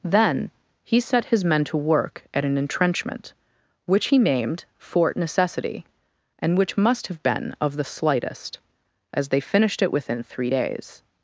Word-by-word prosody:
Then 205 +5 +3 0.3
he 235 - +3
set 245 0 +1
his 225 -4 +2
men 155 -3 +3
to 155 - -3
work 155 +1 0
at 140 - 0
an 140 0 +1
entrenchment, 175 +6 -1 0.5
which 195 +3 +3
he 275 - +5
named 135 - +1
Fort 170 -2 +1
Necessity, 180 +1 -1 0.5
and 175 +3 +1
which 195 +1 +1
must 235 +4 +2
have 175 -4 -9
been 130 -2 -1
of 145 -1 -1
the 145 - -1
slightest, 140 -2 -3 0.5
as 140 -1 -2
they 140 0 +1
finished 205 +5 +2
it 185 - +3
within 120 -4 -2
three 125 +1 -5
days. 130 0 -3
165 Hz, 160 wpm, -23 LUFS, 140-195 Hz, 0.5 s, he